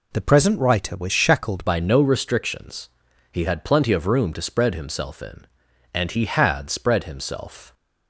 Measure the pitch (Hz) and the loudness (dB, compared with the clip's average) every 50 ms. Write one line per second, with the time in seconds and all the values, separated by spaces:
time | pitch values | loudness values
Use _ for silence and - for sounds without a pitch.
0 | _ _ - 110 - - 135 147 143 202 214 - 131 123 120 101 - - - 92 | _ _ -6 -4 4 6 6 6 6 4 2 2 4 2 2 2 0 -6 -8 -6
1 | 90 95 - - - - 131 - - - 98 90 - - 85 85 85 92 113 139 | -4 -4 0 0 4 4 2 2 2 -6 -6 -2 -2 0 0 0 2 4 4 4
2 | 147 135 131 - - - 123 113 - - - - - - - - - _ _ _ | 4 4 2 0 0 -2 -2 -2 -2 -4 -8 -8 -12 -16 -16 -16 -16 _ _ _
3 | _ _ _ _ _ _ _ 90 82 85 87 80 _ - 139 156 143 113 101 82 | _ _ _ _ _ _ _ -4 -2 -2 -2 -4 _ 2 2 2 4 2 0 0
4 | 76 92 113 139 117 85 78 85 - - _ 120 120 120 87 82 73 73 - - | 2 0 0 2 0 -2 -4 -6 -8 -4 _ 0 0 0 -2 -4 -8 -8 -6 -8
5 | 71 67 69 - 62 52 - - - _ _ _ _ _ _ _ _ _ - 87 | -8 -8 -10 -14 -14 -14 -14 -18 -20 _ _ _ _ _ _ _ _ _ -4 -4
6 | 87 85 - 117 113 104 - 156 143 95 71 69 71 71 - - _ 120 117 98 | -4 -2 -2 -2 -2 0 2 2 2 2 2 -2 -6 -8 -10 -2 _ 2 2 2
7 | - 87 73 67 - - - - - - - - - - _ _ _ _ _ _ | 0 -4 -12 -10 -8 -8 -8 -10 -10 -14 -16 -20 -20 -20 _ _ _ _ _ _
8 | _ | _